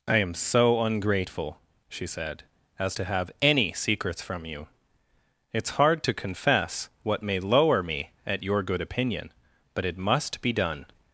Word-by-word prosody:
"I 110 Hz, -, +5 dB
am 95 Hz, -5 st, +2 dB
so 120 Hz, +6 st, +4 dB
ungrateful," 105 Hz, -4 st, -1 dB, 0.3 s
she -, -, -8 dB
said, -, -, -7 dB, 0.4 s
"as 95 Hz, 0 st, -2 dB
to 95 Hz, -, -3 dB
have 95 Hz, -2 st, -2 dB
any 140 Hz, -, +6 dB
secrets 100 Hz, -5 st, -1 dB
from 90 Hz, -3 st, -8 dB
You. 75 Hz, -2 st, -9 dB, 0.9 s
It's 110 Hz, -, -2 dB
hard 155 Hz, +3 st, +4 dB
to 125 Hz, -, +2 dB
confess 95 Hz, -3 st, 0 dB
what -, -, -1 dB
may 100 Hz, -2 st, -1 dB
lower 100 Hz, -, +5 dB
me 80 Hz, -4 st, -5 dB
at -, -, -2 dB
your 100 Hz, 0 st, 0 dB
good 90 Hz, -2 st, -2 dB
opinion, 125 Hz, +5 st, -3 dB, 0.4 s
but 95 Hz, -, -3 dB
it 90 Hz, 0 st, -3 dB
must 110 Hz, +11 st, 0 dB
be 120 Hz, -2 st, +1 dB
done. 75 Hz, -8 st, -2 dB
100 Hz, 160 wpm, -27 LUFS, 90-115 Hz, 0.9 s, any